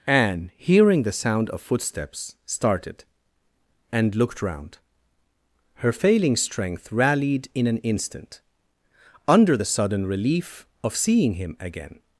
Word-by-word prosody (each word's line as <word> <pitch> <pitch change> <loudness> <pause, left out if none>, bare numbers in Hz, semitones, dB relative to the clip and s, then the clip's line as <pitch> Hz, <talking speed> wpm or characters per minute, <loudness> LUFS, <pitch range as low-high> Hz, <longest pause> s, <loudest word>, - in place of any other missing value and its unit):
Anne, 100 -11 +2
hearing 190 -3 +5
the 105 - -3
sound 110 +2 -1
of - - -9
footsteps, - - -5
started, - - -3 0.9
and 110 -3 0
looked 120 +2 -1
round. 75 -7 -8 1.0
Her 120 -1 0
failing 185 - +3
strength 90 -6 -3
rallied 140 +2 +1
in 125 -2 +1
an 115 -1 -1
instant, 110 -4 -6 0.9
under 195 - +7
the - - -1
sudden 100 -2 -1
relief 130 - -3 0.2
of - - -4
seeing 220 - +3
him 90 -3 -9
again. 90 -2 -12
115 Hz, 125 wpm, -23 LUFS, 100-140 Hz, 1.0 s, under